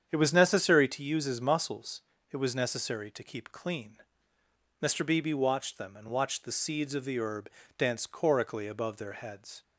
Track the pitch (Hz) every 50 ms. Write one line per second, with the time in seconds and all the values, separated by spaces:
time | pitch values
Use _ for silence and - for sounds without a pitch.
0 | _ _ - 151 156 143 160 175 180 175 - 185 - - 175 151 139 131 - -
1 | 143 139 156 160 143 139 127 117 123 135 156 165 - - 107 107 - - - -
2 | _ _ _ _ _ _ - 135 135 127 120 127 123 120 - 123 - - 123 107
3 | 104 104 _ - 117 - - 117 - - - - - 175 180 147 107 107 107 -
4 | - _ _ _ _ _ _ _ _ _ _ _ _ _ _ _ 151 143 - -
5 | 160 143 165 160 147 156 151 135 131 131 131 139 - - - - 104 95 98 104
6 | 110 113 120 131 135 - - - - 123 113 - - - 156 151 147 139 139 143
7 | 127 135 131 120 110 110 107 104 101 - - - - _ _ - 143 123 117 113
8 | - - - - - 160 143 127 113 - - 110 104 104 107 107 113 113 107 -
9 | 107 101 101 - - 110 101 101 - - - - _ _ _